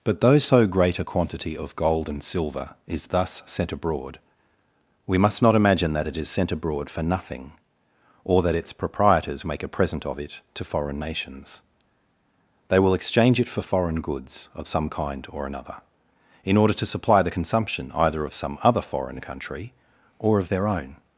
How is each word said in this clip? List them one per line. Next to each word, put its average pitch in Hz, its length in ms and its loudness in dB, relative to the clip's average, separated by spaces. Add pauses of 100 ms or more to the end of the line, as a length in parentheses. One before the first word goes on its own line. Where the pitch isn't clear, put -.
But 104 180 0
though 135 180 6
so 123 260 6
great 90 320 4
a 87 60 -4
quantity 82 520 -4
of 76 200 -10
gold 80 340 0
and 73 140 -6
silver 71 480 -4 (160)
is 82 200 -6
thus - 380 -2
sent - 260 -4
abroad, 71 480 -6 (840)
we 95 140 2
must 104 240 4
not 113 120 6
imagine 95 380 4
that 76 140 -2
it 76 100 -6
is 76 100 -4
sent 92 240 -2
abroad 78 380 -4
for 82 140 -6
nothing, 76 500 -4 (720)
or 92 180 4
that 85 140 2
its - 180 -4
proprietors 85 720 0
make 78 160 -6
a 76 60 -8
present 82 380 -2
of 65 120 -6
it 73 240 -12 (140)
to - 80 -8
foreign 73 340 -4
nations. 73 640 -10 (1080)
They 95 100 6
will 95 160 4
exchange 120 440 4
it 120 80 0
for - 140 -6
foreign 85 400 -2
goods - 540 -8
of 80 120 -10
some 78 220 -2
kind 71 400 -6
or 71 160 -8
another, 67 320 -12 (680)
in 98 140 4
order 107 160 6
to - 120 -2
supply 101 360 4
the 87 80 0
consumption 87 680 -2
either 78 300 2
of 73 120 -6
some 71 280 -6
other 117 200 4
foreign 64 360 -6
country, 71 540 -12 (440)
or 107 220 2
of 90 80 -2
their 101 220 0
own. 76 300 -4 (180)